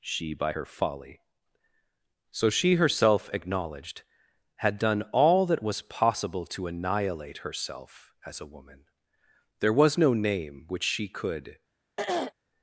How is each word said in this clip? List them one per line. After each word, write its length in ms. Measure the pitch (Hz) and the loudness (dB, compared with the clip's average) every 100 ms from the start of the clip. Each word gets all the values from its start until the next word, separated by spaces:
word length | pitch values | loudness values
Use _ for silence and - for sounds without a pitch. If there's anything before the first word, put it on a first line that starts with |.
She, 320 | - - 80 | -8 -6 -6
by 200 | 78 76 | -4 -4
her 140 | 78 | -4
folly, 560 | 71 - 87 71 69 73 _ _ _ _ _ _ _ _ _ _ _ | -8 -4 -4 -4 -14 -20 _ _ _ _ _ _ _ _ _ _ _
so 180 | - 113 | 0 0
she 280 | - 180 175 | 2 2 4
herself 520 | 160 - 113 104 - | 2 4 4 4 0
acknowledged, 720 | 98 85 95 82 73 78 - _ _ _ _ _ _ | -6 -4 -4 -4 -10 -14 -18 _ _ _ _ _ _
had 220 | 107 104 | 0 2
done 240 | 110 104 104 | 0 0 0
all 320 | 120 151 185 180 | 4 6 6 2
that 160 | 170 | 0
was 200 | 107 101 | 0 -4
possible 640 | - - 117 - 95 90 85 | -8 2 2 2 -4 -6 -6
to 220 | - 90 | -6 -6
annihilate 720 | 85 92 101 101 82 73 76 | -4 -2 0 -2 -4 -10 -10
herself 760 | 78 - - 65 65 - - _ | -10 -8 -10 -10 -16 -20 -20 _
as 160 | - - | -16 -14
a 60 | 76 | -14
woman. 380 | 73 67 67 _ _ _ _ _ _ _ _ | -16 -20 -20 _ _ _ _ _ _ _ _
There 140 | 107 | 2
was 260 | 117 151 175 | 6 4 6
no 160 | 151 | 4
name 520 | 117 104 98 76 71 78 | 4 0 -2 -4 -12 -8
which 160 | 90 | -6
she 240 | - - 104 | -4 -4 -6
could 500 | - 98 78 69 - _ _ _ - - 349 262 _ _ _ | -6 -6 -6 -10 -20 _ _ _ -10 -4 -4 -4 _ _ _